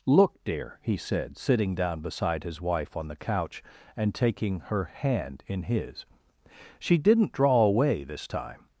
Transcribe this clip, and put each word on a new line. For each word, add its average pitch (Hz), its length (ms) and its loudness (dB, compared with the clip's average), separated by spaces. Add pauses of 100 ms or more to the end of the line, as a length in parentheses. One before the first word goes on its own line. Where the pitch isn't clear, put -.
"Look, 175 360 4
dear," 73 380 -6
he 107 160 0
said, 80 400 -4
sitting 107 380 2
down 85 260 -2
beside 82 420 -2
his 82 160 -6
wife 82 380 -4
on 80 100 -6
the 76 80 -10
couch 92 460 -4 (340)
and 107 200 -2
taking 107 460 -2
her 98 240 -2
hand 80 600 -4
in 95 160 -4
his. 82 460 -4 (720)
She - 180 2
didn't 208 360 4
draw 135 280 4
away 107 420 4
this 71 240 -10
time. 62 380 -8 (160)